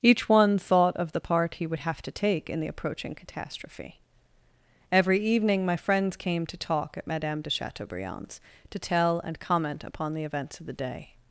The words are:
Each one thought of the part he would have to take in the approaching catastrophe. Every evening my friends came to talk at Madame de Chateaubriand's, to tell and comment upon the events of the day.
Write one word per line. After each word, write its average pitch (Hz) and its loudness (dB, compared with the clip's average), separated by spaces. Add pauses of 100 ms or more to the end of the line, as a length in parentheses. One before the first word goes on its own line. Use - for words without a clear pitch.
Each 240 6
one 208 6
thought 180 4
of 165 -4
the 165 -4
part 170 0
he 165 -6
would 160 -4
have 165 -6
to - -8
take 202 -2
in 160 -4
the 156 -2
approaching - -6
catastrophe. - -12 (920)
Every 185 4
evening 208 4
my 175 2
friends 196 2
came 170 -2
to - -12
talk 151 -2
at - -10
Madame 156 -4
de 151 -10
Chateaubriand's, - -8 (320)
to 190 -8
tell 170 0
and 165 -8
comment 160 -2
upon 156 -6
the 156 -4
events 143 -6
of 160 -12
the - -8
day. 131 -8 (180)